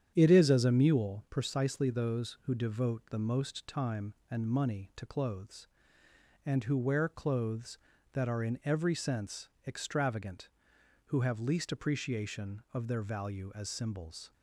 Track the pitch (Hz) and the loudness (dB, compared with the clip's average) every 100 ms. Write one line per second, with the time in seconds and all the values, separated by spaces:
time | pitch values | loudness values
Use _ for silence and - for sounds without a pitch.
0 | _ - 160 185 147 127 123 123 147 139 | _ 6 10 10 10 6 6 6 6 6
1 | 101 101 - - - 139 135 - 135 120 | 2 -6 -8 -6 -4 -2 -2 0 -2 0
2 | 117 117 117 - - 117 117 107 123 113 | -2 -2 -6 -8 -6 -2 -2 -2 -2 -2
3 | _ 110 110 127 135 - - - 123 110 | _ -4 0 0 -2 -10 -10 -6 -4 -4
4 | 101 - _ 117 113 131 135 101 98 - | -6 -12 _ -4 0 0 0 -4 -10 -14
5 | - 147 131 98 98 - - _ _ _ | -8 -4 -4 -6 -12 -18 -20 _ _ _
6 | _ _ _ _ 151 135 110 139 123 143 | _ _ _ _ -2 -2 0 0 2 0
7 | 160 - 151 131 113 113 120 - _ _ | 0 -2 -2 0 0 -4 -8 -18 _ _
8 | _ 135 120 117 113 123 147 156 175 165 | _ -4 -2 -2 -2 -4 -2 0 0 -2
9 | - 120 101 - - _ - - - 151 | -2 -4 -4 -12 -16 _ -12 -10 -4 -2
10 | 135 110 98 90 - _ _ _ _ _ | 0 -2 -8 -14 -20 _ _ _ _ _
11 | _ 143 127 110 120 170 - 139 151 143 | _ 0 0 -2 -2 -2 -2 -4 -2 -2
12 | - 113 104 - 98 101 _ 127 117 120 | -2 -4 -4 -6 -8 -10 _ -8 -4 -4
13 | 101 107 101 98 98 107 101 - 117 98 | -4 -6 -6 -8 -10 -10 -10 -6 -6 -6
14 | 80 - - _ | -10 -14 -18 _